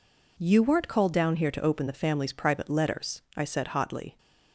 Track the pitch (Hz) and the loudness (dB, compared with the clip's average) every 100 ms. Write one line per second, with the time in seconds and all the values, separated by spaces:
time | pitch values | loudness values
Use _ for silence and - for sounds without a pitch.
0 | _ _ _ _ 170 214 226 320 - 226 | _ _ _ _ 4 6 6 2 2 2
1 | 190 165 160 160 156 - 156 151 135 - | 2 2 0 0 0 0 0 0 -4 -2
2 | 160 147 139 - 151 143 - 151 156 - | -2 0 -4 -2 -2 0 -2 0 0 -2
3 | - - _ - 147 147 127 143 - - | -8 -12 _ -8 -4 -4 -4 -4 -4 -6
4 | - _ _ _ _ | -10 _ _ _ _